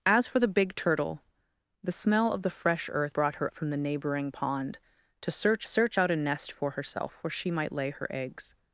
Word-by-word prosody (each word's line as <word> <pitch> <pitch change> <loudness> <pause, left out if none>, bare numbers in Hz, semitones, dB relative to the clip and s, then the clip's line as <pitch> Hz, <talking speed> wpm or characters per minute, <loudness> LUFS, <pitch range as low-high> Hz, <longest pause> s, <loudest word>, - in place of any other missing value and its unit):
As 220 +6 +7
for 255 - +2
the 245 - +5
big 195 -2 +2
turtle, 150 - +1 0.6
the 180 - -1
smell 215 +4 +3
of - - -2
the 190 - +1
fresh 170 -1 0
earth 145 0 -1
brought 145 0 +1
her - - -2
from 155 -2 -4
the 145 - -1
neighboring 145 0 -1
pond 135 0 -3 0.4
to - - -3
search 215 +1 +2
search 225 -1 +2
out 185 -2 +5
a 170 - +3
nest 145 -1 -1
for 145 -1 -3
herself 145 +1 -6
where 165 - -3
she 180 - -2
might 155 -3 -1
lay 135 -1 -2
her 145 - -5
eggs. 130 -1 -7
155 Hz, 215 wpm, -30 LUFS, 145-190 Hz, 0.6 s, As